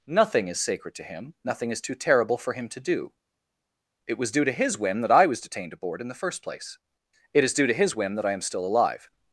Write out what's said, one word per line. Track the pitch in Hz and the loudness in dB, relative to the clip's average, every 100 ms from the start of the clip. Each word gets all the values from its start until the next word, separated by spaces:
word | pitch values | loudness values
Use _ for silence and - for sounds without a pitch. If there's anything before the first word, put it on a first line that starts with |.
| - | 0
Nothing | 107 - 123 92 | 2 4 2 0
is | 87 | -4
sacred | - 92 82 | -2 -2 -4
to | - | -12
him, | 76 82 127 - | -12 -12 -12 -10
nothing | 120 113 117 | -8 -4 -4
is | 110 | -4
too | - | -6
terrible | 127 - 127 110 120 | -6 4 4 4 0
for | - | -2
him | 120 117 | -6 -8
to | 131 | -8
do. | 131 139 65 _ _ _ _ _ _ _ _ _ - | -2 -2 -2 _ _ _ _ _ _ _ _ _ -6
It | 117 | -4
was | 120 | 0
due | 143 | 2
to | 135 | 0
his | 127 269 196 | 0 -2 0
whim | 98 101 | -2 0
that | 123 | 6
I | 147 175 | 6 6
was | 120 | 2
detained | - 107 87 | -8 -10 -10
aboard | - 90 85 | -8 -8 -6
in | 120 | -10
the | |
first | 127 185 - | -6 -6 -6
place. | - 85 - - _ _ _ _ _ | -10 -10 -14 -18 _ _ _ _ _
It | 147 | 2
is | 131 | 4
due | - 131 | 2 2
to | |
his | 117 196 110 | 2 0 0
whim | 98 | -2
that | 104 | 0
I | 101 | -2
am | 98 | -2
still | - 101 | -6 -6
alive. | 92 113 92 57 - _ _ | 0 2 2 -2 -16 _ _